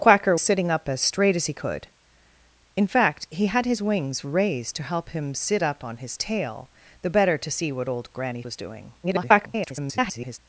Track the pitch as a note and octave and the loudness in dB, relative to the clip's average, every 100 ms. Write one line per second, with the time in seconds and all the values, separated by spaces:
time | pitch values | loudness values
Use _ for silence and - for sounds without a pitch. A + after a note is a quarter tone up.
0 | F4 D4+ - E3+ - G3 F3 D#3+ - C3 | 8 8 6 2 4 2 2 0 0 -2
1 | - - G3+ F3 - C#3+ B2 C#2+ - _ | -2 2 4 4 -2 -4 -4 -4 -8 _
2 | _ _ _ _ _ _ _ - G3+ B3+ | _ _ _ _ _ _ _ 0 2 4
3 | - D3 - D#3 G3+ A3+ B3 A3+ G#3 G3+ | 4 2 -10 0 2 2 0 0 2 0
4 | C3+ C3 C#3+ E3 G#3 C3 A2+ - C3+ E3+ | 0 -4 -2 2 2 0 -4 -8 -4 -4
5 | - E3 C#3+ C3+ - G#3 D#3+ C#3+ A#2+ A#2 | -4 -6 -4 -4 -2 0 0 -2 -8 -8
6 | B2 - - A3 C3 A2+ B2+ _ - - | -10 -8 -4 -2 -4 -8 -14 _ -20 -6
7 | F3+ G3+ F#3+ D3+ D#3 - D#3+ C3 B2+ A#2+ | 2 4 4 2 -2 -4 -2 -2 -2 -4
8 | A#2 - B2+ A#2+ A#2+ - F2 A2 G2+ - | -6 -6 -6 -6 -10 -10 -10 -12 -16 -6
9 | F3 F3+ B2+ G#3 - A3+ F3+ C3+ C#3 A3+ | -2 0 0 -4 -4 -8 -8 -6 -6 -2
10 | A3 A#2 B2 A#2 | -4 -4 -10 -12